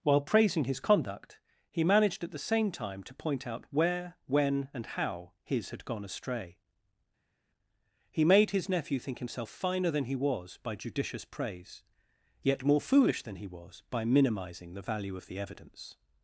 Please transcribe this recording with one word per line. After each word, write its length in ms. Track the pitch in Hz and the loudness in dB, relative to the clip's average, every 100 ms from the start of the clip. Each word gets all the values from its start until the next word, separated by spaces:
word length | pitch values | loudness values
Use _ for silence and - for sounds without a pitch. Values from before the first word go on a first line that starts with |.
While 180 | 151 143 | 4 2
praising 420 | 143 220 220 170 | 6 4 4 2
his 160 | 127 131 | -2 -2
conduct, 580 | - 202 104 98 - - _ _ _ | 4 4 4 -8 -14 -20 _ _ _
he 140 | - | 0
managed 400 | 165 208 208 - | 4 6 4 0
at 80 | 170 | -8
the 80 | 156 | -8
same 320 | - 226 214 | -2 0 0
time 320 | - 107 98 | -2 -6 -6
to 100 | - | -10
point 320 | - 160 135 | -6 -2 -2
out 200 | 127 113 - | -4 -8 -2
where, 460 | 139 170 180 180 - | 2 2 0 -8 -16
when, 440 | - 143 143 139 139 | 0 2 2 0 -2
and 140 | 131 110 | -8 -6
how 460 | - 147 87 90 _ | -4 -4 -4 -12 _
his 280 | _ 131 - | _ -4 -4
had 140 | 104 | -12
gone 200 | - 110 | -8 -8
astray. 520 | 101 - - 120 90 - _ _ _ _ _ _ _ _ _ _ _ _ _ _ _ | -8 -10 -6 -6 -8 -16 _ _ _ _ _ _ _ _ _ _ _ _ _ _ _
He 140 | - | 2
made 260 | 156 196 208 | 6 6 6
his 180 | 196 - | 0 0
nephew 300 | 180 - 135 | -4 -2 -4
think 200 | - 123 | -4 -6
himself 300 | 123 - 117 | -6 -6 -10
finer 420 | - 185 185 180 | -4 -2 0 0
than 140 | 147 | 0
he 120 | 123 131 | -2 -2
was 420 | 139 110 90 - | 0 -2 -6 -10
by 120 | 117 | -8
judicious 500 | 104 120 139 - 117 | -6 -6 -4 -4 -8
praise, 580 | - - 123 90 90 - _ _ _ _ _ _ | -12 -6 -6 -6 -14 -20 _ _ _ _ _ _
yet 220 | 131 139 | 0 2
more 160 | 135 147 | 4 4
foolish 420 | - 277 220 - | 6 6 6 2
than 140 | - 90 | -6 -10
he 100 | 101 | -10
was 360 | 87 85 - _ | -12 -14 -20 _
by 140 | 120 | -2
minimizing 680 | 113 135 135 104 90 87 87 | 4 6 4 2 -6 -10 -12
the 80 | 95 | -10
value 340 | 98 107 98 | -6 -4 -4
of 120 | 95 - | -8 -8
the 120 | 92 | -8
evidence. 560 | 98 - - - - - _ _ | -8 -10 -16 -18 -18 -20 _ _